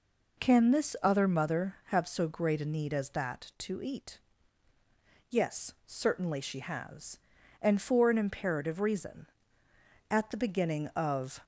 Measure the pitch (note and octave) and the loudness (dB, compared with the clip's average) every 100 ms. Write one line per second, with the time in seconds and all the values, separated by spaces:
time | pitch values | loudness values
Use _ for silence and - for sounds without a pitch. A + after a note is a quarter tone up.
0 | _ _ _ _ - B3 A#3 C#4+ - - | _ _ _ _ 6 6 8 4 0 0
1 | G3 G3+ G3 E3+ D#3 D#3+ F#3+ - - F#3 | 2 4 4 4 2 0 -2 -8 0 0
2 | E3+ - E3 - E3 D#3 D3+ D#3 D3 D3 | 0 -2 -2 0 0 0 -2 -4 -2 -2
3 | C3+ D#3 B2+ - - _ - F#3+ C4 C#4 | -2 -4 -4 -8 -16 _ -8 -6 -6 -8
4 | - - _ _ _ _ _ _ _ _ | -12 -20 _ _ _ _ _ _ _ _
5 | _ _ _ A#3 E3 - - _ _ - | _ _ _ 0 0 -4 -10 _ _ -2
6 | A3+ - F3+ C#3+ - C3+ D3+ D3 - - | -2 0 -4 -4 -6 -10 -8 -8 -10 -14
7 | - - _ _ _ _ G#3+ G#3 - B3 | -14 -16 _ _ _ _ 2 2 2 4
8 | A#3+ A3+ G3+ - F#3+ D#3 D3 E3 G#3 G#3 | 4 4 0 -2 -2 -2 -2 -2 -2 -2
9 | - - - _ _ _ _ _ _ _ | -6 -14 -20 _ _ _ _ _ _ _
10 | _ G#3+ G#3+ G#3+ A3+ F3+ E3+ D3+ D3+ - | _ -2 0 -2 -2 0 0 0 -2 -2
11 | D#3 C#3 C3 - | -2 -2 -4 -10